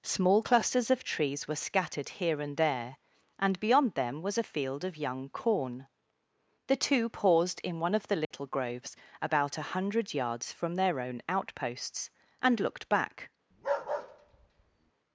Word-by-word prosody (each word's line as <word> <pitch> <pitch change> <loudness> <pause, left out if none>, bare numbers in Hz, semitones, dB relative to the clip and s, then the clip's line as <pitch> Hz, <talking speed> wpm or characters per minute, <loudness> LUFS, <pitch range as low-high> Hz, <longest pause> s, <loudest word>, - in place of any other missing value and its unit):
Small 190 +3 +4
clusters 240 +1 +3
of 255 0 +4
trees 145 - -1
were 155 0 -2
scattered 185 -3 -2
here 160 -4 +1
and 145 -1 -5
there, 135 -4 +1 0.4
and 195 -2 +1
beyond 245 - +5
them 135 +4 -2
was 200 +3 -2
a 230 - +2
field 140 0 -3
of 185 -4 -5
young 135 -2 -4
corn. 135 - -1 0.8
The 270 - +4
two 245 -3 +3
paused 180 -5 +3
in 170 -2 -4
one 175 +5 +2
of 215 - 0
the 205 - +1
little 155 -3 -4
groves 125 -2 -4 0.2
about 145 -1 +1
a 155 - -5
hundred 200 +2 -1
yards 120 -3 -2
from 170 0 -4
their 185 -7 +2
own 125 -1 -6
outposts 135 -9 -3 0.3
and 245 -4 +5
looked - - -3
back. - - 0
165 Hz, 150 wpm, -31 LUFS, 140-200 Hz, 0.8 s, beyond